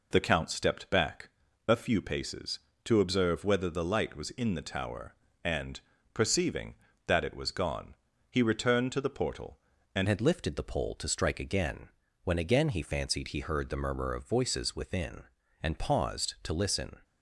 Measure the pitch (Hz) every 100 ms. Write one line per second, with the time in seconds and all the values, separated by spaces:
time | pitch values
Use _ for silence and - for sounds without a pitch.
0 | _ 95 - 90 - - 85 - - 92
1 | 76 - - _ _ _ - 117 - 101
2 | - 73 69 - - - _ _ - 110
3 | 90 92 87 82 98 98 92 82 85 110
4 | 90 - 76 - 117 80 67 67 62 60
5 | 57 _ _ _ 87 78 67 67 _ _
6 | _ - 110 - 180 - 55 - _ _
7 | - 87 73 - 67 - 87 55 50 -
8 | _ _ _ 127 113 110 127 120 127 139
9 | 135 - 80 - 50 - _ _ _ 95
10 | 95 98 127 180 92 71 - 71 53 53
11 | - - 78 - 69 95 80 - - _
12 | _ _ - 85 85 123 160 92 71 73
13 | 67 71 67 73 69 73 67 69 69 65
14 | 65 62 65 117 127 67 58 - - 95
15 | 80 - - _ _ _ 80 78 - 135
16 | 62 50 - - - 80 98 - 55 -
17 | _ _